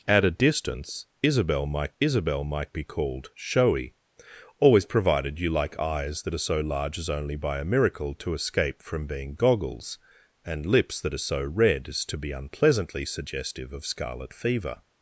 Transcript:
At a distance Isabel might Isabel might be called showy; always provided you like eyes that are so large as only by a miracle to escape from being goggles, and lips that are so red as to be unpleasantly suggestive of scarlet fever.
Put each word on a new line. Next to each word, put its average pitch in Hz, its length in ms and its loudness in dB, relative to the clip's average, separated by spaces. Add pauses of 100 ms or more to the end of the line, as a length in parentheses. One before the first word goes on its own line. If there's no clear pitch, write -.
At 101 180 6
a 90 60 6
distance 82 720 0 (160)
Isabel 80 440 2
might 73 340 -2
Isabel 82 440 0
might 73 300 -4
be 78 120 -6
called 67 500 -6
showy; 87 600 0 (680)
always 120 260 8
provided 76 540 2
you 85 100 0
like 76 280 0
eyes 76 440 -2
that 80 120 -4
are 85 40 -4
so 80 220 0
large 73 380 -2
as 80 120 -4
only 73 260 -4
by 73 240 -2
a 73 40 -6
miracle 90 520 0
to - 180 -4
escape 76 480 -2
from 78 240 -6
being 69 280 -8
goggles, 80 640 0 (480)
and 78 200 -6
lips 110 340 2
that 73 140 -4
are 67 40 -6
so 71 260 -2
red 78 440 0
as - 180 -6
to - 120 -6
be 73 140 -6
unpleasantly 82 720 0
suggestive 67 680 -8
of 67 140 -12
scarlet 64 460 -8
fever. 113 500 -4 (200)